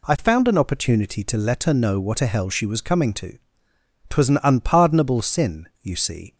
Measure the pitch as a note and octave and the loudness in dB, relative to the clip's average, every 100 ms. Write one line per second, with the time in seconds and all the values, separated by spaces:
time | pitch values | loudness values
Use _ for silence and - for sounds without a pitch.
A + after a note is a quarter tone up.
0 | - D3 - A#3+ B3 F#3 C3 C3 - A2+ | 0 0 2 2 4 2 0 -2 2 2
1 | G2+ - G2 A2 G#2+ B2 - C#3 A2 G2 | 0 -6 -4 -2 -2 -2 0 2 2 0
2 | F#2+ G#2+ B2+ G#2 F#2+ - G#2 A2+ - F3+ | -2 -2 -2 -2 -4 -4 -4 -6 -2 0
3 | B2+ F#2+ F2+ - _ _ _ _ _ _ | 0 -4 -12 -16 _ _ _ _ _ _
4 | - - C3+ C#3+ C#3+ B2+ - E3+ E3+ D#3+ | -4 0 2 2 4 2 4 4 4 2
5 | C3+ B2 - - B2+ D#2 E2 _ - F2 | 0 -2 -2 -2 -4 -4 -16 _ -10 -6
6 | - E2 E2+ | -8 -8 -16